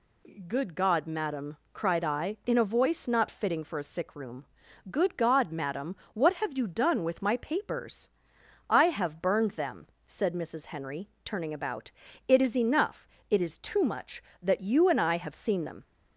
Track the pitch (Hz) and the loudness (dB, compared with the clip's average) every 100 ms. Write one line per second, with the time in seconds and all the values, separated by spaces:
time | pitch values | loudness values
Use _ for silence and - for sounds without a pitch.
0 | _ _ - - 175 240 214 160 190 170 | _ _ -20 -18 -4 -2 -2 0 2 2
1 | 151 160 156 147 143 151 _ - 202 170 | 0 -4 -4 -4 -8 -12 _ -4 0 0
2 | 160 147 175 214 - 240 208 233 262 330 | 0 -2 -4 -4 2 2 4 2 2 0
3 | - 233 - - 196 160 156 151 147 - | 0 0 0 -2 -2 -2 -4 -6 -4 -6
4 | 156 147 131 127 - _ - - 190 262 | -6 -8 -10 -10 -14 _ -20 -18 -6 0
5 | 370 - 233 269 190 160 143 139 151 196 | 0 2 4 4 2 -2 -4 -4 -6 -8
6 | - 214 294 370 415 262 220 165 294 269 | -12 2 2 4 -4 -2 -2 0 0 2
7 | 165 170 196 247 - 339 - 151 - - | -2 -2 -2 -2 -2 -4 -2 -6 -6 -10
8 | - _ _ _ - - - 226 339 269 | -10 _ _ _ -20 -20 2 4 4 2
9 | 175 156 185 208 220 - 139 95 - _ | -2 0 2 2 2 -2 -6 -6 -18 _
10 | - - 190 175 160 160 - 151 135 147 | -10 -2 0 0 -6 -6 -8 -8 -6 -8
11 | 208 _ - 190 160 147 139 120 - _ | -10 _ -8 -4 -4 -4 -4 -6 -10 _
12 | - - - 262 262 247 226 285 196 - | -20 -16 4 4 6 2 2 2 0 -4
13 | - _ _ 202 170 - - 415 277 - | -20 _ _ 0 0 -4 -2 0 0 0
14 | - - - - 175 185 196 269 370 269 | -8 -16 -18 -6 -2 0 2 4 6 4
15 | 165 170 165 - - 190 151 92 - _ | 2 0 -2 -4 0 0 -2 -8 -18 _
16 | _ | _